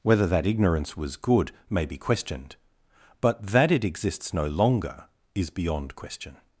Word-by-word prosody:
Whether 110 -2 +5
that 90 0 +1
ignorance 95 -8 +1
was 75 -3 -6
good 120 +9 +2 0.2
may - - 0
be - - -10
questioned; 65 +1 -3 0.7
but 115 -3 +1
that 125 - +5
it 140 -11 +3
exists 90 - -4
no 75 - -1
longer 105 +9 +1 0.3
is 90 -7 -2
beyond 75 -7 -4
question. - - -12
95 Hz, 155 wpm, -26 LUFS, 75-115 Hz, 0.7 s, Whether